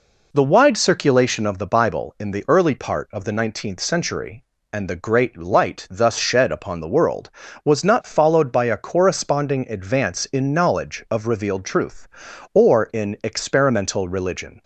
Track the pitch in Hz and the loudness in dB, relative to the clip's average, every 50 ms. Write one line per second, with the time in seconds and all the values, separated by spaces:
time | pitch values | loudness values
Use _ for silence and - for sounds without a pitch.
0 | _ _ _ _ _ _ - 143 139 135 165 226 269 294 226 - - - 175 - | _ _ _ _ _ _ 0 0 2 6 6 6 6 6 4 2 0 0 0 2
1 | - 147 127 127 127 123 - - 107 104 98 95 101 95 - 113 117 107 80 73 | 2 4 4 4 4 2 0 -2 -4 -4 -4 -4 -4 0 2 2 2 2 -2 -4
2 | 58 71 _ _ 104 104 95 101 - - 151 190 175 160 123 - - - 92 78 | -8 -8 _ _ -8 -6 -6 -6 0 2 2 4 4 2 -2 -2 -4 -4 -4 -4
3 | 67 _ - 101 95 113 104 110 113 110 110 - - 107 92 87 - - 170 - | -4 _ -12 -10 -8 -4 -4 -2 -4 -4 -6 -8 -8 -8 -8 -6 -6 -4 -4 -4
4 | - - 101 78 55 64 95 120 _ _ _ _ _ _ - 104 98 87 92 85 | -4 -4 -6 -8 -8 -10 -14 -18 _ _ _ _ _ _ -8 -8 -6 -6 -8 -8
5 | - 113 110 120 127 - _ 87 82 87 113 170 160 104 - - - _ 95 92 | -2 0 2 2 2 0 _ -12 -6 0 2 2 2 0 -6 -12 -16 _ -2 0
6 | 117 117 - - - - - 123 131 92 76 73 - 101 87 85 78 82 104 156 | 2 2 2 0 -4 0 2 2 2 2 -2 -6 -6 -10 -8 -8 -6 -2 0 0
7 | 160 90 60 50 - - _ - - - - - _ 147 151 135 - 185 226 - | 2 0 -2 -6 -12 -16 _ -20 -20 -20 -20 -4 _ 2 2 2 4 2 2 2
8 | - - - - 151 160 165 160 156 127 - 127 120 120 107 - - - - 175 | 0 -2 0 2 4 4 4 2 2 2 0 0 0 0 -2 -4 -6 -4 0 2
9 | 185 190 - - - - 143 143 147 139 143 131 127 - 110 98 92 95 127 139 | 4 4 2 0 -2 -2 -2 -2 0 -2 -2 -4 -4 -6 -8 -10 -4 -2 0 0
10 | 120 92 87 - - - - 135 135 139 143 165 180 160 104 87 71 73 - - | 0 -2 -4 -6 -8 -4 -4 -2 -2 0 0 2 2 2 0 0 -4 -6 -12 -16
11 | - _ 113 113 107 117 117 98 107 101 95 98 95 - - 180 107 67 - - | -6 _ -4 -4 -2 -2 -2 -2 -2 -4 -4 -4 -6 -4 -2 -2 -2 -2 -8 -16
12 | - - _ - - - - - - - _ 190 233 208 135 110 107 - - 113 | -20 -20 _ -20 -20 -20 -20 -20 -20 0 _ 4 6 6 6 4 2 0 -2 -4
13 | 104 101 104 - - 110 _ - - - - 139 139 139 120 104 95 - - 104 | -4 -4 -6 -4 -6 -6 _ -6 -6 0 0 2 2 2 2 0 -2 -2 -4 -4
14 | 95 87 92 95 92 92 82 - - 65 69 - _ | -4 -2 -4 -4 -4 -4 -6 -6 -12 -16 -18 -20 _